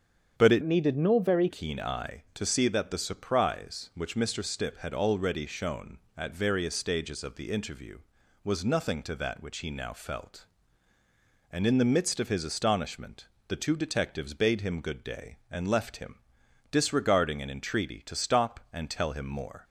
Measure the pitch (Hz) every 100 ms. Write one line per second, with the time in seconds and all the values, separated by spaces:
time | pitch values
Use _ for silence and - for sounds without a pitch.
0 | _ _ _ _ 113 113 160 170 151 135
1 | 170 233 190 175 180 - 78 71 53 64
2 | - - _ - 98 - 123 104 - 87
3 | - 95 - 127 90 50 50 - - -
4 | 82 113 113 - 98 - 90 - 85 69
5 | 107 101 92 78 73 - 92 62 50 -
6 | _ - 80 85 101 98 85 - - 85
7 | 78 73 69 69 65 107 - 67 57 53
8 | - _ _ _ 101 92 98 160 - 80
9 | - 73 69 - 76 - 82 71 60 57
10 | - 65 - - - _ _ _ _ _
11 | _ _ _ _ _ 87 107 127 120 147
12 | 180 - 117 101 80 - 113 101 76 -
13 | 57 55 - _ - 98 - 156 156 -
14 | 87 - 71 73 110 113 98 85 78 67
15 | - 60 55 - _ 85 92 113 - -
16 | - - _ _ _ _ _ 147 147 143
17 | 107 95 80 73 69 67 - 117 78 57
18 | - 80 - 123 117 - - 80 78 -
19 | 82 73 69 69 65 - -